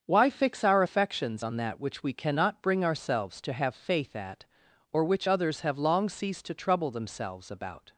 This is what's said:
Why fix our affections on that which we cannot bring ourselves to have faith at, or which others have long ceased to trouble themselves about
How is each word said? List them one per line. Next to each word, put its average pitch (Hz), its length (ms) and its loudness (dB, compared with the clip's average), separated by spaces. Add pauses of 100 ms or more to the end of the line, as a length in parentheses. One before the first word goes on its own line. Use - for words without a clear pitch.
Why 240 240 6
fix - 340 0
our 196 200 6
affections 160 600 0
on 117 160 -4
that 117 240 -4
which - 220 -6
we 139 100 -2
cannot 156 500 0
bring 190 220 2
ourselves 127 580 -2
to 143 100 -6
have 131 220 -2
faith 156 400 -2
at, 95 300 -10 (480)
or 160 120 2
which 185 240 0
others 180 340 2
have 139 180 -2
long 170 320 2
ceased - 360 -6
to 165 80 -6
trouble 175 360 0
themselves 107 640 -8
about 92 460 -12